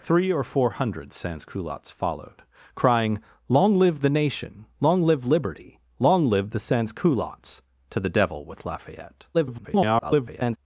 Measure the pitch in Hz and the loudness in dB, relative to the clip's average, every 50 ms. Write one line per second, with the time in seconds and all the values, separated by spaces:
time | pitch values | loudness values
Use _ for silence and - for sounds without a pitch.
0 | - - 165 175 190 185 180 147 131 - - 139 127 117 101 - 135 113 85 80 | 0 2 0 2 2 0 -2 -2 -4 -2 0 0 0 0 0 -2 -4 -4 -4 -6
1 | 73 71 - - - 87 82 76 - - - 101 87 78 73 - - - - _ | -12 -14 -14 -8 -8 -8 -8 -8 -12 -10 -10 -8 -8 -8 -8 -10 -12 -18 -8 _
2 | 98 87 78 76 - - - - - _ _ _ - - _ - - 127 120 117 | -4 -4 -4 -6 -10 -16 -20 -20 -20 _ _ _ -20 -20 _ 0 2 2 2 2
3 | 113 110 107 104 - - _ _ _ - 123 139 180 214 208 185 190 180 160 139 | 2 0 -2 -4 -6 -16 _ _ _ 0 2 4 4 4 4 4 4 2 2 2
4 | 135 139 143 151 151 143 - - - - - 101 110 _ _ _ 131 151 180 190 | 0 2 2 2 0 0 -2 -6 -10 -12 -14 -20 -20 _ _ _ 2 2 4 4
5 | 170 160 160 139 127 123 147 170 131 95 78 - - - - _ _ _ _ _ | 4 2 2 2 2 2 2 2 2 -2 -6 -8 -16 -20 -20 _ _ _ _ _
6 | 117 147 190 185 160 123 101 98 98 107 - - - - 135 117 113 110 - - | 4 4 4 4 4 4 2 2 0 -2 -6 -6 -2 0 0 0 0 -4 -6 0
7 | - 175 139 107 85 73 - _ - - - - _ _ _ _ _ _ - 107 | 0 2 2 2 -2 -6 -10 _ -16 -16 -16 -16 _ _ _ _ _ _ -6 -4
8 | 95 92 85 110 98 87 80 76 73 80 80 - - 87 80 - - - - - | -4 0 2 2 2 2 0 -10 -10 -12 -16 -10 -8 -8 -8 -8 -12 -16 -16 -16
9 | 80 - _ _ - _ _ 165 151 127 120 117 104 - - 202 - - 110 113 | -18 -18 _ _ -20 _ _ 0 0 0 -6 -14 -10 -2 0 0 2 2 0 0
10 | - - 151 147 123 - - - 127 120 113 _ _ | 0 0 0 0 0 -4 -6 -4 -2 -2 -2 _ _